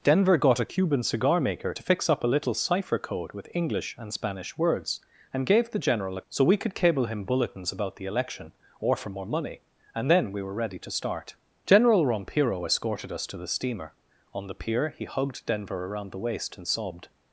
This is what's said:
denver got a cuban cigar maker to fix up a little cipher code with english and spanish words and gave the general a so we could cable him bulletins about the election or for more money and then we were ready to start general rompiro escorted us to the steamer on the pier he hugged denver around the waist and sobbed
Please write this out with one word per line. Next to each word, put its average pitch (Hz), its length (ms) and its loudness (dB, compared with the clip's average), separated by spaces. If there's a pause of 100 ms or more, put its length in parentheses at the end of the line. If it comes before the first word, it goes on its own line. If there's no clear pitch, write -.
denver 185 320 6
got 127 240 6
a 117 60 2
cuban 147 380 2
cigar 131 360 2
maker 95 360 0
to - 100 -8
fix - 260 0
up 151 140 2
a 120 40 0
little 123 280 2
cipher 143 440 -2
code 87 340 -6
with 101 200 -10
english 135 460 -2
and 107 140 -10
spanish 95 440 -6
words 151 440 0 (320)
and 131 120 -2
gave 226 260 4
the 196 80 -4
general 101 380 0
a 98 120 -4
so - 140 2
we 180 120 8
could - 200 -4
cable 147 300 4
him 107 180 -4
bulletins 101 480 -2
about 98 240 -4
the 95 100 -8
election 95 480 -4 (260)
or 123 160 2
for - 140 -8
more 95 160 -6
money 107 360 -4 (340)
and 120 120 -2
then 147 240 4
we 101 120 -4
were 95 100 -6
ready 110 240 -4
to - 140 -12
start - 420 -6 (320)
general 214 400 6
rompiro 104 580 0
escorted 101 480 -2
us 85 140 -6
to 98 120 -10
the 87 100 -8
steamer 101 480 -6 (380)
on 101 120 -6
the 95 80 -8
pier 123 360 0
he - 160 -8
hugged 135 400 -4
denver 98 420 -2
around 101 240 -6
the 98 100 -6
waist 110 340 -4
and 90 120 -10
sobbed 90 400 -6 (240)